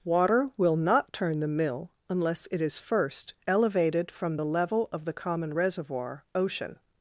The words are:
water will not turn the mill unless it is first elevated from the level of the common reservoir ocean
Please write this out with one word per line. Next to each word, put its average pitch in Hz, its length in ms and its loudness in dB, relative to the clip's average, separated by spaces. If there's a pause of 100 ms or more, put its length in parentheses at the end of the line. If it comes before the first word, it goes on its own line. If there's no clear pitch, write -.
water 185 540 4
will 170 180 4
not 180 380 2
turn 160 280 -2
the 151 60 0
mill 151 440 -2 (180)
unless 170 400 -2
it 170 120 -2
is 156 180 -2
first - 540 -2 (120)
elevated 185 640 2
from 165 280 -4
the 151 100 -2
level 175 480 0
of 156 120 -8
the 165 80 -4
common 165 420 -4
reservoir 143 720 -4 (120)
ocean 185 440 -4 (220)